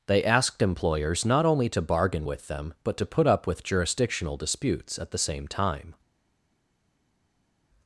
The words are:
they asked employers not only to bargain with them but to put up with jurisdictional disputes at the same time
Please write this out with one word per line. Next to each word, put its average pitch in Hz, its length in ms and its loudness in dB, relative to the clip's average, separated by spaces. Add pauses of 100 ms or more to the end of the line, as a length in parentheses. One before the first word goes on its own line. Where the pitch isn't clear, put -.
they 101 160 4
asked 117 380 2
employers 85 640 0
not 135 200 2
only 143 240 2
to 101 120 -2
bargain 85 440 0
with 71 240 -6
them 76 260 -8 (100)
but 107 140 -4
to 101 80 0
put 160 220 2
up 113 180 4
with 87 180 -2
jurisdictional 90 760 0
disputes - 600 -4
at - 140 -10
the - 60 -6
same 71 300 -4
time 85 480 -4 (1900)